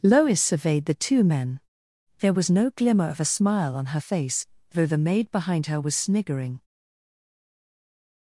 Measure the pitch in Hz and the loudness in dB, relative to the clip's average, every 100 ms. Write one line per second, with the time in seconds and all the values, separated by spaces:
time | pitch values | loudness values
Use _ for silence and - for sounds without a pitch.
0 | 196 262 311 180 - 160 165 151 147 151 | 6 6 4 2 0 0 0 0 -2 -4
1 | - 269 185 147 127 131 _ _ _ _ | 0 2 4 2 -2 -8 _ _ _ _
2 | _ _ 196 185 175 180 254 - 240 214 | _ _ 0 0 2 2 2 0 2 2
3 | 160 143 151 - 202 208 147 131 135 151 | 0 -2 -4 0 0 0 -2 -4 -4 -6
4 | - 185 131 - - - _ 170 160 156 | -4 -4 -4 -6 -10 -20 _ -4 0 0
5 | 160 202 226 208 170 170 151 151 147 - | 0 0 -2 -4 -2 -4 -2 -4 -4 -4
6 | - 208 196 135 127 127 _ _ _ _ | -2 -2 -2 -6 -6 -10 _ _ _ _
7 | _ _ _ _ _ _ _ _ _ _ | _ _ _ _ _ _ _ _ _ _
8 | _ _ | _ _